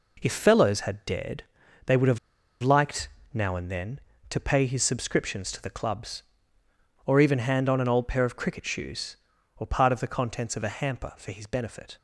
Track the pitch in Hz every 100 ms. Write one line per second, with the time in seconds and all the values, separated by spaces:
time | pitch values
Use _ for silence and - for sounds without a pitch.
0 | _ - 131 - 208 226 117 101 - 104
1 | - 92 - - - _ _ _ - 131
2 | 131 117 _ _ _ _ 127 143 147 -
3 | - - - 113 98 90 90 92 95 139
4 | - _ - - - 139 131 127 - 127
5 | - 151 - 101 92 - - - 113 101
6 | 110 - _ _ _ _ _ _ _ _
7 | - 139 147 135 120 131 135 131 123 123
8 | 123 131 123 - - - - - 69 -
9 | - - _ _ _ - 110 - 131 123
10 | 127 - 120 - 117 - 107 - 143 127
11 | - - - 98 104 127 120 - - -